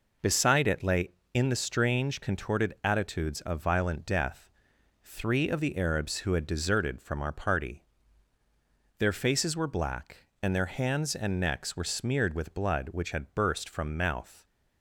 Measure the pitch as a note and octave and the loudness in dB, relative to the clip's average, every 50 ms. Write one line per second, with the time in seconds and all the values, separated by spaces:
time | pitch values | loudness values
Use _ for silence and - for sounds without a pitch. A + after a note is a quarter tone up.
0 | _ _ _ _ - G#2 - - - B2 C3+ D3+ C#3+ A2 F#2 - - F#2+ F#2 F2+ | _ _ _ _ 0 0 2 4 6 6 6 6 4 2 2 2 2 4 4 4
1 | F#2 - _ _ _ _ - A#2+ B2+ C3+ B2 - - - - B2 A#2 A#2+ B2 B2 | 2 -2 _ _ _ _ 0 2 2 2 2 0 -2 -2 0 2 2 4 2 2
2 | C3 C#3 C#3 - - - G2 - - - G#2+ G#2+ A2 G#2 - _ - G2+ G#2 G#2+ | 0 -2 -4 -4 -2 -2 -2 -2 0 -2 2 2 2 0 -2 _ 0 2 2 2
3 | G2 - - F2+ D#2+ D#2 D2+ - - - E2+ D#2 - E2+ F2 F2+ F2+ F2+ E2 C#2+ | 0 -2 -2 -2 -2 -2 -4 -6 -4 -4 -4 -2 0 2 2 2 2 0 -2 -4
4 | D#2+ - G2 F2 C#2 C2 - - - _ _ _ _ _ _ _ _ _ _ _ | -2 0 0 2 2 0 -4 -10 -20 _ _ _ _ _ _ _ _ _ _ _
5 | _ - - - - A2 A#2+ C3+ D3+ - - D#3 D#3 D3 D2 F2+ F#2 E2 D#2+ D#2 | _ -18 -12 -6 -2 0 2 2 2 0 0 -2 -2 -2 0 0 0 2 2 0
6 | D2+ - - - - G2+ F2+ E2+ D2+ D2+ E2+ D#2 D2+ F2 G#2 A2 E2+ C#2 C2 B1+ | -2 -4 -6 -4 0 0 0 0 0 -2 -4 -2 0 2 2 2 2 -2 -6 -8
7 | - - D#2 D2 C#2+ D2 C#2+ - - G#2+ F#2+ E2 D2 A#1+ - - _ _ _ _ | -8 -8 -6 -4 -4 -6 -6 -4 -2 0 0 0 0 -6 -12 -14 _ _ _ _
8 | _ _ _ _ _ _ _ _ _ _ _ _ _ _ _ _ _ _ _ _ | _ _ _ _ _ _ _ _ _ _ _ _ _ _ _ _ _ _ _ _
9 | G#2+ G#2 G2+ - - A#2+ C#3 C#3 - E3+ D3+ E3 D#3+ D3+ B2+ F2+ D#2+ C2+ B1+ B1 | 2 2 2 2 0 0 2 2 0 -2 -2 -2 -4 -2 -2 -2 -2 -2 -4 -6
10 | - _ - - _ _ _ _ - F#2+ F#2 F#2 F#2 F2+ - - B2+ B2+ C3+ D3 | -10 _ -20 -20 _ _ _ _ 0 2 2 2 2 0 0 -2 -2 0 0 -2
11 | D#3 D3 - - G#2+ G2+ F#2+ F#2 F2+ E2 C2+ - - - - F2 F2 - - - | -2 -2 -4 -2 -2 0 0 2 2 0 0 -2 -6 -10 -6 -6 -4 -4 -4 -4
12 | - A#2 C3 C#3+ A#2 F2+ D#2 E2 D#2 - _ F#2+ G2 G2 E2+ C#2 C2 - - F2+ | -2 0 2 2 2 2 0 -2 -4 -4 _ -2 0 0 0 0 -2 -4 -4 -4
13 | E2+ - - D#2 C#2+ - _ - G#2+ F#2 D2+ - - - - - D#2+ D2+ D2+ D#2+ | -4 -2 -4 -6 -6 -4 _ 0 2 2 0 -2 -6 -8 -6 -4 -4 -4 -2 0
14 | F2+ F2 C#2+ A#1+ - - - - _ _ _ _ _ _ _ _ | 0 0 0 -4 -8 -12 -20 -20 _ _ _ _ _ _ _ _